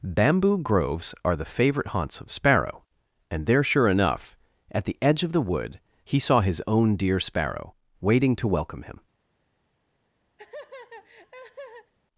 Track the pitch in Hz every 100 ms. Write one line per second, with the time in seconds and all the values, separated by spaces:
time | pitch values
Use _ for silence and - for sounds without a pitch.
0 | 95 87 113 185 196 202 143 101 69 80
1 | - - 87 82 78 - 135 139 - 98
2 | 73 - - - 143 117 60 - _ _
3 | _ _ _ 80 78 131 143 143 113 95
4 | 90 58 - _ _ _ _ 104 101 -
5 | 135 151 170 165 101 82 58 - _ _
6 | - 139 - 127 98 82 - 110 113 98
7 | 95 92 - 87 71 50 50 _ _ _
8 | 95 123 131 120 110 85 76 67 - -
9 | _ _ _ _ _ _ _ _ _ _
10 | _ _ _ _ 415 587 - 508 480 453
11 | _ - 349 508 480 - 523 466 _ _
12 | _